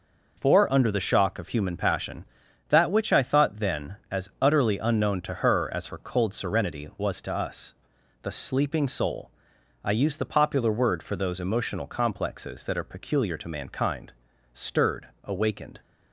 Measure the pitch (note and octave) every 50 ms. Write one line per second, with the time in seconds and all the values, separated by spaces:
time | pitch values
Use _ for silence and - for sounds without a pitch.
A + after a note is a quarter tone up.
0 | _ _ _ _ _ _ _ _ - C3+ D#3+ G3 G#3 - C3+ C#3 B2 A2 G2 G2
1 | - - B2 G#2+ G2 F#2 - - F2 - - A#2 G2 F#2 F2 - - F#2+ E2+ D2+
2 | - - - D2 - _ _ _ _ _ _ _ _ _ - D#3+ E3+ D3 F#3 A3
3 | G#3+ - F#3+ D3 B2+ - - D3 D3 - - G#2+ G#2+ F#2+ D#2+ D2 D2 D2+ G2 -
4 | _ _ G2+ F#2+ F#2 - _ _ C3 C#3+ D3+ D3+ B2+ A2 G2+ - - A#2 A#2 G#2+
5 | G#2 G#2 G2 F2+ - - F2+ - - B2+ G#2+ F2+ D#2+ - - F2 - - F2 E2
6 | _ - - C3 A#2 G2+ - - - F2+ F#2 A2+ G#2 F2 D2+ D2 D2 D2+ - -
7 | G2+ G2+ F#2 - - G2 F2+ G2 F#2 - - - - - _ _ _ _ _ _
8 | _ _ _ _ - G2+ - - - - C3 C3+ D3 C#3+ - D#3 D3 B2+ - -
9 | A2 F2 B1+ A1 - - _ _ _ _ _ _ _ _ _ _ - G#2 G#2+ A2
10 | C3+ D#3 - - C3 - - D3+ D3+ D3 - C3+ A2+ A2+ G#2+ A2 B2+ A2 F#2 E2
11 | - - G#2 F2 F#2+ F2+ F2+ F2+ F2+ F#2 G#2+ A#2+ A#2+ - - F2 C#2+ - - -
12 | B2 A2+ - - F#2+ - - - - C#2 B1+ - - - F#2 F2 E2 - - F#2+
13 | - - D3+ C#3+ A#2+ F#2 E2+ D2+ - E2+ D#2+ D2 C2+ - - - A#2+ F#2 D2 B1+
14 | - - - _ _ _ _ _ _ _ _ - - - _ D#3+ C3+ G2 C#2+ A1
15 | - - _ _ - - G2 F2+ G#2+ A2 G#2 - D2+ A1+ - - _ _ _ _
16 | _ _